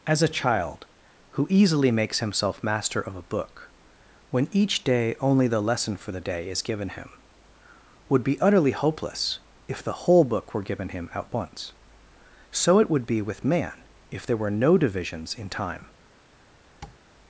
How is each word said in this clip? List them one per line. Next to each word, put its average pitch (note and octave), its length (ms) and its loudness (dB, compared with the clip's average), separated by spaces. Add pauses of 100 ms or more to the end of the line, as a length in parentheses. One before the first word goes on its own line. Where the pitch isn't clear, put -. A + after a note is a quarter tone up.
As D#3 160 2
a D#3+ 40 4
child, A2 600 -2 (440)
who C#3 180 -2
easily D#3+ 420 6
makes A2 280 0
himself G2+ 440 -2
master G#2+ 360 -2
of G2+ 160 -8
a F2+ 60 -12
book, - 500 -8 (600)
when C3+ 200 0
each G3+ 320 2
day A#2+ 360 2
only C3+ 280 4
the A2 140 2
lesson A2+ 340 -2
for - 160 -10
the F#2 100 -8
day F2 280 -6
is F#2 140 -6
given G#2 260 -6
him, - 200 -14 (1000)
would C3 140 4
be C3+ 180 -2
utterly F#3 300 4
hopeless - 680 -4 (280)
if - 160 -8
the - 220 -8
whole F3 180 8
book A#2 320 -2
were G#2 80 -2
given F#2+ 260 -6
him F2 240 -8
at - 180 -8
once; - 400 -8 (800)
so F#3 280 4
it A3 100 4
would C#3 160 0
be A2+ 160 0
with G2+ 240 -6
man, C#3 380 -2 (260)
if - 160 -14
there A#2+ 120 0
were G#2+ 120 -2
no A#2+ 260 4
divisions F#2+ 600 -2
in G2 160 -10
time. F2+ 380 -8 (1400)